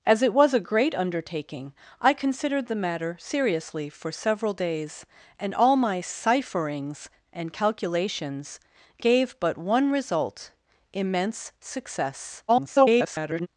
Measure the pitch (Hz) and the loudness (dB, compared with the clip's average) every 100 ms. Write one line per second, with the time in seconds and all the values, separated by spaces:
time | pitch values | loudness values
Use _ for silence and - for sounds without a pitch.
0 | - 220 254 226 285 247 175 214 285 - | 4 4 4 6 4 4 0 0 2 0
1 | 185 170 160 165 - 143 139 _ - - | -2 -4 -6 -8 -8 -12 -12 _ -20 2
2 | 247 285 277 262 294 277 240 214 180 170 | 2 2 -2 -2 -2 -2 -2 -4 -4 -4
3 | 165 175 - 285 254 160 - 156 147 - | -6 -8 -4 0 2 0 -4 -8 -8 -8
4 | 160 147 226 208 220 196 175 160 156 - | -10 -4 -2 0 -2 -2 -4 -4 -6 -12
5 | - _ - - 202 - 240 269 233 185 | -20 _ -20 -10 -6 4 4 6 2 -2
6 | - - 226 262 - 180 151 147 143 147 | -6 -4 2 2 0 -4 -4 -6 -8 -10
7 | - _ _ 175 165 - 214 220 180 170 | -16 _ _ -10 -10 -2 -2 0 -2 -2
8 | 196 - 147 139 147 - _ _ _ _ | -2 -4 -6 -8 -10 -18 _ _ _ _
9 | 233 247 254 - 170 - 175 240 277 277 | 2 4 2 0 -2 -2 0 2 2 0
10 | 262 170 117 - - _ _ _ _ 196 | 0 0 0 -6 -20 _ _ _ _ -4
11 | 190 185 196 220 - _ - 262 - - | -2 0 -2 -4 -14 _ -12 -12 -8 -4
12 | 139 - - - - 240 269 277 262 240 | -4 -6 -16 -12 2 2 4 6 6 6
13 | 247 - 151 165 175 | 2 -4 -4 -4 -6